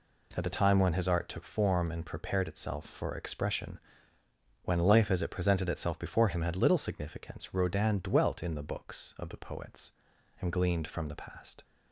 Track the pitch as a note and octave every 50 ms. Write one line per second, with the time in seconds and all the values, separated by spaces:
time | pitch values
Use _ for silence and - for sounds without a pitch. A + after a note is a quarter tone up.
0 | _ _ _ _ _ _ - - F2+ - - - G2+ G2 G2+ G2 F#2+ F2+ E2 F#2
1 | F2 F#2 F2 F2 - - - - - - - - G#2 G2 F#2 F2 E2+ D#2+ D#2+ E2+
2 | D#2+ - - E2 - - - F#2+ F#2 F2 - - - D#2+ D2+ D2+ - - - -
3 | F2+ E2 - - - - - - G#2 G#2 - - - F2+ F2+ - _ _ - _
4 | _ _ _ _ _ _ _ _ _ _ _ _ _ - F2 E2+ E2+ F#2+ G#2+ A2+
5 | G#2+ - G2 E2+ E2+ - - - E2+ G2+ G2 F#2 F#2+ F2 E2 - - F2 D#2 -
6 | - - - A2+ A2+ G#2+ E2+ E2+ D#2+ E2+ E2+ F#2 A2 D3+ F#3 - - - F2+ -
7 | D2+ D2+ - - - - - - - - - F#2 F#2 F2+ F2+ G2 G#2+ A2 G#2 F#2+
8 | - F2+ G#2+ D3 D#3 E2 - - F2 E2+ D#2+ D2 D2 D2 D2 - _ - - -
9 | - - - - - D#2+ - - - - D2+ - G1+ - - - - - _ _
10 | _ _ _ _ _ _ _ - - F2 E2 F2+ F2+ F2+ F2 E2+ D#2 - - E2+
11 | D#2+ D2 D2+ - - - - - - - - - _ _ _ _ _ _